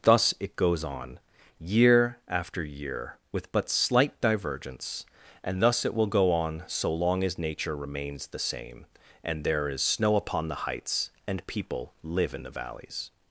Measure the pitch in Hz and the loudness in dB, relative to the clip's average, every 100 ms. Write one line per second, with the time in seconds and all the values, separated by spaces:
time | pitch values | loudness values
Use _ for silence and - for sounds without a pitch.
0 | - 113 - - 98 - 90 82 78 67 | 8 6 4 -2 -6 2 2 2 -2 -6
1 | 64 64 _ _ - _ 82 107 120 120 | -8 -14 _ _ -20 _ 0 4 8 6
2 | 120 123 - 90 85 - 78 71 71 62 | 4 -4 -6 -4 -4 -6 -6 -6 -6 -6
3 | 60 - _ 95 - 107 - - - 123 | -8 -14 _ -6 -2 -2 0 -2 2 4
4 | 147 _ 113 107 87 67 69 64 - - | 2 _ 0 2 -2 -6 -8 -10 -10 -10
5 | - _ - - - 92 113 120 - 110 | -12 _ -20 -10 -4 4 4 4 0 0
6 | 107 101 92 85 80 80 85 - 90 82 | 2 4 4 4 0 -4 -6 -2 0 2
7 | 87 92 92 85 80 76 82 76 71 71 | 2 2 0 -2 -4 -4 -4 -4 -4 -6
8 | 71 71 - 69 - 62 58 58 - _ | -6 -8 -10 -6 -6 -6 -10 -16 -20 _
9 | - - - 80 78 76 73 69 - - | -20 -10 -6 -2 0 0 0 -2 -2 2
10 | 107 104 - 85 80 71 - 64 - - | 2 2 2 -2 -2 -4 -4 -6 -4 -4
11 | - _ - 95 - 107 - 65 64 _ | -6 _ -6 -4 -4 -6 -4 -6 -6 _
12 | 80 87 82 67 64 65 62 57 - - | -4 0 0 -2 -8 -8 -8 -10 -12 -12
13 | - _ _ | -12 _ _